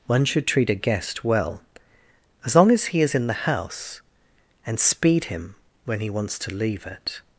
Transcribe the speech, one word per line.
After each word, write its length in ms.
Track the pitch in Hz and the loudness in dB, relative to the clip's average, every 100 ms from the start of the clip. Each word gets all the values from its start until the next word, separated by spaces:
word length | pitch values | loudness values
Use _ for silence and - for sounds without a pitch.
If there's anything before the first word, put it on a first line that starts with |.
One 200 | - 123 | 2 2
should 220 | 139 156 - | 2 0 0
treat 220 | 139 120 | 2 2
a 60 | |
guest 480 | 98 - 104 - - | 0 0 -2 -4 -6
well 380 | 117 113 80 87 _ - _ _ _ _ _ _ | 0 0 0 -6 _ -20 _ _ _ _ _ _
as 120 | 123 | 4
long 160 | 165 202 | 6 6
as 140 | 233 | 4
he 160 | - 170 | 2 0
is 120 | 151 | 2
in 140 | 135 120 | 0 -2
the 60 | |
house 680 | 110 - 117 85 - - - _ _ _ _ _ _ | -2 -2 -2 -4 -10 -14 -16 _ _ _ _ _ _
and 140 | - 110 | -6 -2
speed 460 | - - 165 165 | 0 2 4 4
him 320 | - 85 85 - _ _ - | 0 -8 -8 -16 _ _ -6
when 140 | 107 | -4
he 100 | 107 | -4
wants 300 | 101 104 - | -4 -4 -6
to 140 | - | -8
leave 320 | 98 110 101 92 | -4 -2 -4 -10
it. 360 | - - - _ | -10 -10 -12 _